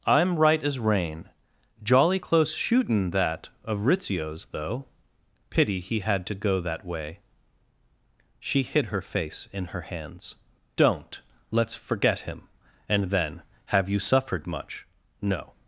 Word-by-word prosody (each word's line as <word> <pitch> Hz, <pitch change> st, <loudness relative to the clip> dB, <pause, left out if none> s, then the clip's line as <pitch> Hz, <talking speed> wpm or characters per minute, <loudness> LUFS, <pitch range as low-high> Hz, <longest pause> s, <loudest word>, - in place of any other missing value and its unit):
I'm 175 Hz, +3 st, +4 dB
right 155 Hz, 0 st, +5 dB
as 145 Hz, -2 st, 0 dB
rain. 90 Hz, -8 st, 0 dB, 0.5 s
Jolly 135 Hz, -, +6 dB
close 165 Hz, -4 st, +2 dB
shootin' 110 Hz, -, +2 dB
that 90 Hz, -4 st, 0 dB, 0.2 s
of 105 Hz, -2 st, -2 dB
Rizzio's, 95 Hz, -, 0 dB
though. 120 Hz, -, -5 dB, 0.6 s
Pity 95 Hz, -3 st, +2 dB
he 105 Hz, +4 st, -2 dB
had 100 Hz, -3 st, 0 dB
to 105 Hz, -, -2 dB
go 95 Hz, -1 st, 0 dB
that 85 Hz, 0 st, -5 dB
way." 80 Hz, -2 st, -7 dB, 1.2 s
She 135 Hz, -, +1 dB
hid -, -, +1 dB
her -, -, -2 dB
face -, -, -4 dB
in 95 Hz, -2 st, -4 dB
her -, -, -7 dB
hands. -, -, -8 dB, 0.4 s
"Don't! -, -, +2 dB, 0.3 s
Let's 115 Hz, 0 st, +2 dB
forget -, -, +1 dB
him." -, -, -10 dB, 0.4 s
And 100 Hz, -3 st, +2 dB
then, 85 Hz, -3 st, 0 dB, 0.2 s
"Have 100 Hz, -1 st, +2 dB
you 100 Hz, 0 st, +1 dB
suffered 130 Hz, -, +1 dB
much?" -, -, -7 dB, 0.3 s
"No. 100 Hz, -2 st, -3 dB
100 Hz, 140 wpm, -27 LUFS, 90-130 Hz, 1.2 s, Jolly